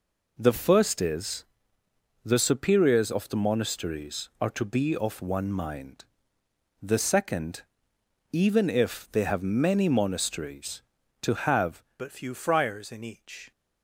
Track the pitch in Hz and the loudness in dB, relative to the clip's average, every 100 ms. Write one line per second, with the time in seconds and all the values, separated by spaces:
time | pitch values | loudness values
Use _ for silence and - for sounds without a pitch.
0 | _ _ _ - 120 113 - 196 208 - | _ _ _ 2 4 4 4 4 4 0
1 | 87 78 101 - _ _ _ _ _ _ | -2 -2 -6 -10 _ _ _ _ _ _
2 | _ _ 110 120 - 131 - 202 160 117 | _ _ 0 2 2 0 4 4 6 4
3 | 107 98 - 110 104 110 113 - 87 78 | 2 -4 -2 0 0 0 -2 -4 -6 -6
4 | 73 - - _ 110 - 107 123 147 156 | -8 -12 -12 _ -4 -2 -2 0 0 -2
5 | 110 - 92 95 98 98 80 73 67 69 | -4 -4 -4 -2 -2 -4 -4 -8 -12 -20
6 | - _ _ _ _ _ _ _ 98 110 | -20 _ _ _ _ _ _ _ 0 0
7 | - 196 - 90 80 - _ _ _ _ | 2 0 0 -6 -6 -10 _ _ _ _
8 | _ _ _ 165 202 214 185 113 107 - | _ _ _ 0 2 2 2 2 0 -2
9 | - 107 101 95 92 110 165 196 190 120 | -4 -2 0 -2 0 0 2 2 2 2
10 | 98 90 - - 151 71 - - _ _ | 2 -2 -4 -6 -10 -10 -14 -14 _ _
11 | _ _ - 113 - 127 90 - _ _ | _ _ -2 -2 2 2 0 -4 _ _
12 | 131 - 131 123 - 160 127 104 104 110 | -14 -10 -10 -6 0 2 0 -4 -14 -12
13 | 113 98 - - - _ _ _ | -14 -14 -18 -20 -20 _ _ _